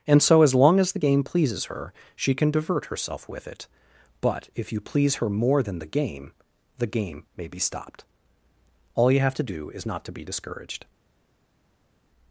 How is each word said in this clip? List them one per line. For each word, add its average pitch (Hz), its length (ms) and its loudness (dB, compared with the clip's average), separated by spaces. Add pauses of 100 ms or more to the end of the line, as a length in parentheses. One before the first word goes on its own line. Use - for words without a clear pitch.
And 147 140 8
so, 160 200 8
as 135 140 6
long 151 240 6
as 185 140 0
the - 60 -4
game 139 260 2
pleases 131 420 -2
her, - 280 -10 (220)
she 135 200 0
can 151 160 2
divert 156 360 -2
herself - 420 -8
with - 180 -10
it; - 200 -14 (540)
but - 340 -2
if 110 160 -8
you 107 100 -4
please 143 360 0
her 113 120 -2
more 120 340 2
than 92 180 -4
the 76 60 -10
game, 85 460 -6 (460)
the 120 80 -2
game 98 380 -6 (120)
may 85 120 -8
be 92 100 -14
stopped. - 460 -8 (920)
All 123 160 4
you 139 80 4
have 135 160 0
to 151 80 -4
do 85 280 -6
is - 140 -12
not 95 200 -6
to 90 80 -12
be 82 100 -12
discouraged. - 640 -12 (1400)